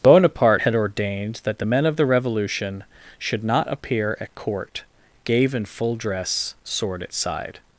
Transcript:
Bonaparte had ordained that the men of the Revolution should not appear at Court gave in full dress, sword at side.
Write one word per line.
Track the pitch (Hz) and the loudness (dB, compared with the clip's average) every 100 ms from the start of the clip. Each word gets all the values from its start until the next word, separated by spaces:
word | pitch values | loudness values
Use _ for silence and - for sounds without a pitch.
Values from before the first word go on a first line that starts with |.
Bonaparte | 127 170 - - 117 104 | 10 8 6 4 4 4
had | 120 | 2
ordained | 113 104 104 101 98 104 113 | 0 -2 -2 -4 -4 -6 -6
that | - 107 | -6 -4
the | |
men | 110 127 | 0 2
of | 156 | 0
the | 156 | 0
Revolution | 139 127 127 110 101 - 98 98 - - - - | 2 2 2 -2 -4 -4 -6 -8 -14 -20 -20 -12
should | - 110 | -6 -4
not | 110 127 - | 0 0 0
appear | 143 - 113 107 - | -6 -2 -2 -2 -4
at | 104 | -10
Court | - - 98 - - - _ _ _ | -8 -6 -6 -8 -14 -16 _ _ _
gave | - 117 131 | 0 2 2
in | 131 | 0
full | 104 - 117 | -6 -4 -4
dress, | 117 110 92 90 - - - | -2 -4 -4 -4 -6 -8 -12
sword | - - 104 90 | -10 -6 -4 -6
at | - | -8
side. | - 87 78 - - _ | -6 -4 -6 -8 -14 _